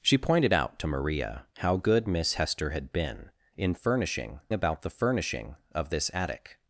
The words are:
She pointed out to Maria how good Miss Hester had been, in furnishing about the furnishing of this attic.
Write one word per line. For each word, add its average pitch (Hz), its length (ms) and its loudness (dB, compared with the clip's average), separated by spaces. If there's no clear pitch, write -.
She - 160 4
pointed 151 340 2
out 76 280 0
to - 80 -4
Maria 69 560 -2
how 92 200 2
good 110 300 4
Miss 85 260 0
Hester 78 380 -2
had 71 200 -6
been, 73 380 -4
in 90 200 0
furnishing 90 640 -2
about 82 300 0
the - 80 -4
furnishing 90 640 -2
of 80 180 -4
this 78 240 -2
attic. 90 420 -6